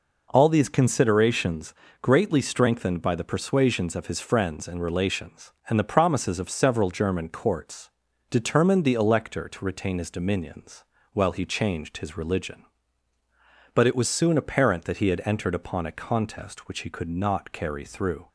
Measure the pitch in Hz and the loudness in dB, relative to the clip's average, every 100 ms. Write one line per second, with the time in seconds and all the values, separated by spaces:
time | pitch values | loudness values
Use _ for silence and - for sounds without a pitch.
0 | _ _ _ 127 156 160 127 - 123 - | _ _ _ 6 6 6 4 2 2 4
1 | 120 104 113 120 90 80 80 _ - _ | 4 6 4 2 -2 -4 -10 _ -20 _
2 | - 139 208 147 120 - 123 117 95 87 | 2 4 4 0 0 2 2 2 -2 -2
3 | 92 85 85 95 - 135 131 113 87 90 | -2 -4 -4 -6 -2 2 2 0 -4 -4
4 | - 85 - 120 90 78 - 87 85 87 | -6 -8 0 0 0 -4 -10 -6 -2 0
5 | 95 - 90 _ - _ - 110 101 - | 0 -2 -10 _ -20 _ -2 0 2 2
6 | 175 135 - 90 90 - 135 113 95 - | 4 2 -2 -6 -6 2 2 2 0 0
7 | 101 90 82 - 113 82 - - - _ | -2 -2 -6 -4 -2 -2 -8 -20 -20 _
8 | _ _ _ 123 - 147 180 190 143 117 | _ _ _ -2 2 4 4 4 2 2
9 | 107 110 - - - - 98 90 98 92 | 4 2 0 -10 -10 -8 -8 -6 -4 -4
10 | 85 90 90 101 76 - - - _ _ | -6 -4 -2 -2 -4 -14 -20 -20 _ _
11 | _ 104 92 85 87 - 107 82 76 - | _ 0 0 0 -6 -2 -2 -2 -8 -12
12 | 82 82 80 92 - - _ _ _ _ | -10 -8 -2 -2 -4 -18 _ _ _ _
13 | _ _ _ _ _ _ _ - 117 127 | _ _ _ _ _ _ _ 2 4 2
14 | 117 - 170 156 - - 131 85 - 87 | -2 0 2 2 0 2 2 2 -4 0
15 | 101 87 - 107 95 85 - 92 80 - | 0 0 -2 -2 -2 -4 -4 -6 -6 -10
16 | - 117 110 - 117 - - - 82 - | -4 -2 -2 -8 -16 -18 -12 -10 -10 -8
17 | 85 85 101 95 - - 82 73 69 - | -6 -2 -2 -2 -6 -8 -6 -6 -10 -4
18 | 98 78 - | -4 -4 -8